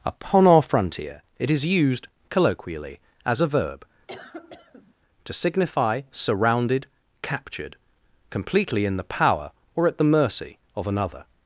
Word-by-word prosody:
Upon 190 -1 +4
our 165 -3 +9
frontier 95 -9 -3 0.2
it - - -2
is 150 -1 +1
used, 150 -8 +1 0.2
colloquially, 80 -4 -1 0.2
as 120 +2 -1
a 170 - +3
verb, 145 -1 -3 1.4
to - - -9
signify 170 -9 0
surrounded, 120 +6 +1 0.3
captured, - - -7 0.5
completely 115 - -1
in 95 -2 -2
the 90 - -6
power, 90 - 0 0.2
or 170 +1 +3
at - - -2
the 155 -2 +3
mercy, 150 -8 +1 0.2
of - - -6
another. 100 -2 -4
130 Hz, 125 wpm, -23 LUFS, 100-165 Hz, 1.4 s, our